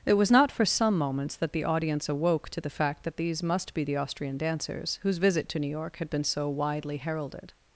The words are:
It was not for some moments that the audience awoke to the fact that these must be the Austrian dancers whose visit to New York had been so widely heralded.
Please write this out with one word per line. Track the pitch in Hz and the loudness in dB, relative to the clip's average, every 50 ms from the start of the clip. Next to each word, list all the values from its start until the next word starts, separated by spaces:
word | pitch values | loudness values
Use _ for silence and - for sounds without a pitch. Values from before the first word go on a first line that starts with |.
| - | 4
It | - 208 | 4 4
was | 202 208 190 | 4 6 8
not | 240 254 285 285 | 8 8 8 6
for | - - 220 | 4 0 2
some | - - - 233 220 208 | 2 2 2 2 2 2
moments | 170 147 139 135 135 139 151 - | 2 2 0 0 -2 -4 -4 -4
that | - 170 156 - | -4 -4 -2 -2
the | 160 147 | -2 0
audience | 160 160 165 165 156 151 147 - - | 0 0 0 0 0 -2 -2 -2 -2
awoke | 147 143 160 175 170 151 - - | -2 0 2 2 2 2 -2 -6
to | - - | -10 -8
the | - 143 | -8 -8
fact | - - 156 143 143 - - | -2 0 0 0 0 -2 -6
that | 165 - | -6 -4
these | - 165 170 165 156 175 | -2 -2 -2 -2 -2 0
must | 165 170 185 - - - | 0 0 0 -2 -4 -4
be | 165 147 | -4 -2
the | 135 143 | 0 0
Austrian | 143 143 139 - - 147 139 135 | -2 -2 -4 -4 -6 -6 -6 -4
dancers | 139 160 160 160 151 - - 143 - - - - - - | -2 -2 -2 -2 -2 -4 -6 -6 -6 -6 -6 -6 -2 -2
whose | 196 190 | -2 0
visit | 165 180 196 175 165 - - | 4 4 4 4 2 -2 -2
to | - 160 | -4 -2
New | 147 143 | -2 -2
York | 151 156 160 170 - | -4 -4 -6 -8 -6
had | - 165 151 | -8 -6 -2
been | - 147 147 | -2 -2 0
so | - - 151 147 147 | 0 -2 -2 -2 -2
widely | 143 143 147 147 147 151 147 147 147 | -2 -2 -2 -2 -2 -4 -4 -6 -6
heralded. | 143 127 165 156 156 147 131 - - - - - _ _ _ _ | -4 -4 -4 -4 -4 -4 -6 -8 -12 -14 -16 -20 _ _ _ _